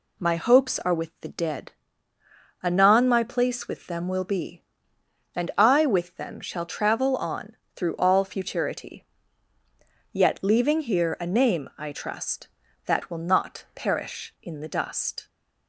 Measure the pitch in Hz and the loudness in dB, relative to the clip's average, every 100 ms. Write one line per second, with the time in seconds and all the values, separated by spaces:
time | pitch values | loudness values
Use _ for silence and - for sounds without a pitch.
0 | _ _ 180 170 233 254 269 - 180 165 | _ _ -4 -2 6 4 4 -6 -2 -2
1 | 165 _ 151 - 165 131 95 _ _ _ | -2 _ -12 -4 -4 -4 -10 _ _ _
2 | _ _ _ - _ _ 180 175 196 220 | _ _ _ -20 _ _ 0 6 6 6
3 | 254 240 226 - 247 240 - - - 170 | 6 2 0 0 0 -2 -8 -10 -6 -6
4 | 180 185 185 196 151 175 _ _ _ _ | -2 -4 -2 -2 -4 -10 _ _ _ _
5 | _ _ _ - 175 - 220 285 311 185 | _ _ _ -6 -4 4 4 6 4 2
6 | 170 - - - - 180 170 - 208 226 | 0 -12 -12 -10 -8 -8 -8 -2 0 2
7 | 269 262 170 156 - _ _ - 175 - | 0 0 -4 -6 -8 _ _ -4 -4 2
8 | 180 190 190 196 185 175 143 - - - | 4 4 2 -6 -4 -4 -4 -6 -12 -16
9 | _ _ _ _ _ _ _ _ _ _ | _ _ _ _ _ _ _ _ _ _
10 | _ 190 185 - 196 226 247 320 269 175 | _ 2 2 2 2 4 4 0 0 0
11 | 170 - 175 202 262 170 135 - 151 143 | 0 -2 -2 2 2 0 -4 -10 -10 -8
12 | - - - - - _ _ _ - 170 | -8 -8 -10 -10 -12 _ _ _ -2 -2
13 | - 165 170 185 - - - - 214 160 | 0 -8 2 2 0 -14 -20 -6 -2 -2
14 | - - - _ - 151 151 - - - | -4 -12 -14 _ -12 -10 -6 -4 -4 -6
15 | - - - _ _ _ | -8 -10 -18 _ _ _